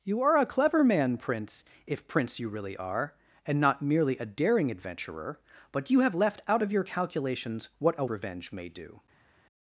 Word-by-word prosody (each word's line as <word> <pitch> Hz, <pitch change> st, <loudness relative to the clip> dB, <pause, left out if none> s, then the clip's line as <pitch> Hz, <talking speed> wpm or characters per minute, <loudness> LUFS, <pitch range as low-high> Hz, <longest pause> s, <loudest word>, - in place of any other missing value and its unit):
"You 205 Hz, +4 st, -2 dB
are 300 Hz, +4 st, +6 dB
a 280 Hz, -, +5 dB
clever 305 Hz, +5 st, +3 dB
man, 145 Hz, -, +4 dB
Prince 110 Hz, -4 st, -6 dB, 0.2 s
if -, -, -6 dB
Prince 120 Hz, -, -1 dB
you 115 Hz, -2 st, -5 dB
really 100 Hz, -2 st, -8 dB
are, 95 Hz, +11 st, -4 dB, 0.3 s
and 145 Hz, -1 st, 0 dB
not 140 Hz, -2 st, +4 dB
merely 145 Hz, -2 st, +2 dB
a 120 Hz, -, -7 dB
daring 145 Hz, -, +2 dB
adventurer 90 Hz, -4 st, -9 dB, 0.3 s
but 140 Hz, 0 st, -4 dB
you 265 Hz, 0 st, +6 dB
have 260 Hz, -9 st, +2 dB
left 205 Hz, +3 st, +1 dB
out 220 Hz, +2 st, +3 dB
of 205 Hz, -1 st, 0 dB
your 200 Hz, -3 st, +2 dB
calculations 135 Hz, -, -4 dB
what 165 Hz, +2 st, +2 dB
a 135 Hz, -, -1 dB
revenge 95 Hz, -5 st, -8 dB
may 90 Hz, -3 st, -10 dB
do." 80 Hz, -, -17 dB
145 Hz, 185 wpm, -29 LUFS, -, 0.3 s, are